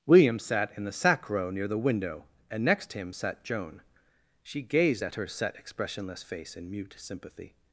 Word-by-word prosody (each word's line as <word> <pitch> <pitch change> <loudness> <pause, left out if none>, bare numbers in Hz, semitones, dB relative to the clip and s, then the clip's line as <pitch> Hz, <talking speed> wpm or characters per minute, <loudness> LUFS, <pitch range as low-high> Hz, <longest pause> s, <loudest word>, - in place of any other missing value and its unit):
William 145 -8 +10
sat 105 +1 0
in 105 - -7
the 100 - -5
sack 175 - +4
row 95 -3 -1
near 95 +1 -3
the 105 +1 -2
window, 105 - -1 0.2
and 110 +1 -3
next 200 +1 +3
him 90 -4 -8
sat 90 - -5
Joan. - - -6 0.6
She 145 - -7
gazed 145 -2 +3
at - - -4
her - - -4
set, - - -4
expressionless 95 -3 -7
face - - -10
in 85 +2 -11
mute 100 -1 -9
sympathy. - - -12
105 Hz, 185 wpm, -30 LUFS, 95-140 Hz, 0.6 s, William